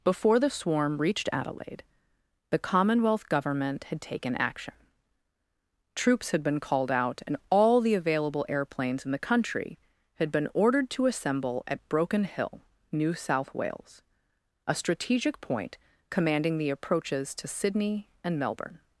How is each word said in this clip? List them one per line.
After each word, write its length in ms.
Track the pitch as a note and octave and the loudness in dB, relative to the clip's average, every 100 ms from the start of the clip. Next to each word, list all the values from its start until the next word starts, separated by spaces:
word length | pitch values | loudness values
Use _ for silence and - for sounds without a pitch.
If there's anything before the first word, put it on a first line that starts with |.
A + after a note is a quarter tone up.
Before 360 | - F#3 A3 A#3 | 2 4 4 6
the 100 | C#4 | 4
swarm 480 | - F3 D3+ D3 D3 | 0 0 2 2 2
reached 320 | D#3 G#3+ - | 0 0 -2
Adelaide 520 | C3+ - - - - - _ _ _ _ _ _ | -2 -4 -8 -12 -14 -18 _ _ _ _ _ _
the 100 | D#3+ | -2
Commonwealth 720 | - F#3 G3+ A#3 A3+ A3 - | 2 4 4 4 2 0 0
Government 560 | D3 C#3+ C#3+ C#3 C#3+ | 0 0 -2 -2 -4
had 160 | - D#3+ | -8 -8
taken 340 | - - B2+ | -6 -6 -4
action. 380 | B2 B2 - - - _ _ _ _ _ _ _ _ _ _ _ | -2 -2 -4 -14 -16 _ _ _ _ _ _ _ _ _ _ _
Troops 360 | - - B3 - | 0 2 2 0
had 120 | E3 | -2
been 160 | D3 D3 | 0 -2
called 320 | - C3+ C3 | -2 -2 2
out, 300 | B2+ B2 - | 0 0 -4
and 120 | - D3 _ | -6 -8 _
all 300 | G3 A3 B3 | 4 6 6
the 140 | A3+ | 4
available 520 | G#3 E3 D#3 D3+ D3 C#3+ | 0 2 0 0 -2 -2
airplanes 560 | C#3+ C#3+ - B2+ C3 | -2 -4 -4 -2 -2
in 60 | C3+ | -4
the 180 | C3+ - | -4 2
country 480 | A#3+ A3 - - - _ _ _ | 2 2 -4 -8 -12 _ _ _
had 180 | _ D#3 | _ 0
been 160 | D3+ D3 | 0 0
ordered 360 | D#3+ A3 C#4 C4 | 2 4 4 0
to 160 | - | 0
assemble 580 | B3+ - D3 C3+ C3 B2 | 0 0 -2 -2 -2 -4
at 220 | - D3+ _ | -4 -8 _
Broken 380 | D3+ E3+ G#3 | 0 2 0
Hill, 340 | G3 - A#2 - _ _ _ | 0 -2 -6 -6 _ _ _
New 220 | D3+ D#3 | -2 0
South 420 | E3+ - C3+ C#3 | -2 -2 -2 -2
Wales, 460 | - G2+ - - - _ _ _ _ _ _ - | -6 -6 -6 -16 -20 _ _ _ _ _ _ -4
a 80 | |
strategic 640 | D3+ - E3+ - B3 D4 - | -2 0 -2 0 0 0 -4
point 380 | - A2+ - - _ _ _ | -6 -4 -4 -12 _ _ _
commanding 480 | - E3 D3+ D#3+ D#3+ | 0 2 2 0 0
the 120 | D3 | -2
approaches 640 | C#3 - E3+ - C#3 C#3 | -4 0 -2 0 -4 -4
to 120 | - - | -10 -10
Sydney 640 | - G3+ G#3 G#3 G#3+ - _ | -2 -2 0 -2 -4 -8 _
and 160 | F3 D#3+ | -4 -2
Melbourne. 440 | B2 - - E3+ _ _ | -2 -4 -10 -14 _ _